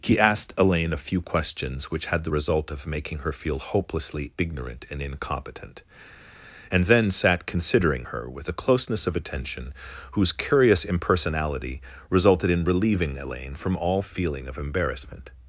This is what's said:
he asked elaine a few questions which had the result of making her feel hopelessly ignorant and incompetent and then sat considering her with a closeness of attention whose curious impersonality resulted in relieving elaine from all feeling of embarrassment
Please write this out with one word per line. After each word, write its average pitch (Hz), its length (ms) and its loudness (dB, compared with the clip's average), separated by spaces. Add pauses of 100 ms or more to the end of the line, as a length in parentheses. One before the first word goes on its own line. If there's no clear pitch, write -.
he 107 160 4
asked 107 400 4
elaine 85 360 4
a 73 140 -6
few 92 140 0
questions 69 680 -4
which 80 160 -4
had 82 160 -2
the 82 80 -4
result 78 420 0
of 71 160 -10
making 76 320 -6
her 76 140 -4
feel 71 260 -4
hopelessly 78 760 -2
ignorant 64 520 -6
and 71 120 -6
incompetent - 800 -8 (920)
and 90 140 4
then 110 260 6
sat 87 340 4
considering 80 580 2
her 60 280 -10
with 69 180 -10
a - 60 -6
closeness 127 520 0
of 85 120 0
attention 64 560 -6 (380)
whose 95 200 2
curious 127 540 4
impersonality 78 960 0 (280)
resulted 92 400 6
in 87 140 2
relieving 90 540 2
elaine 67 380 -10
from 92 200 -2
all 90 260 0
feeling 73 480 -4
of 67 100 -10
embarrassment 73 760 -4 (160)